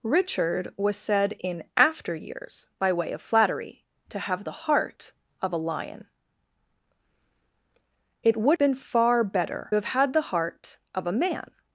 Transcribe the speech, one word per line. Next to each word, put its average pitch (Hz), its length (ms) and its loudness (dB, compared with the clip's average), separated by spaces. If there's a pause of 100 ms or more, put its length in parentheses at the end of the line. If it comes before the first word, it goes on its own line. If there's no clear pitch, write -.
Richard 190 720 0
was 202 200 0
said 202 420 0
in 180 240 -6 (140)
after 269 380 4
years, - 520 -10 (120)
by 190 120 2
way 170 200 0
of - 100 -6
flattery, 180 640 0 (240)
to 202 100 -8
have 202 240 -4
the 202 80 -6
heart - 640 -2 (280)
of 190 120 -2
a 170 40 -2
Lion. - 500 -6 (2250)
It 226 140 4
would 247 200 4
been 277 180 2
far 240 480 2
better, - 520 -2
have 208 100 0
had 269 280 0
the 311 100 4
heart - 540 -4 (180)
of 170 120 -4
a 175 60 -2
Man. 320 380 -2 (240)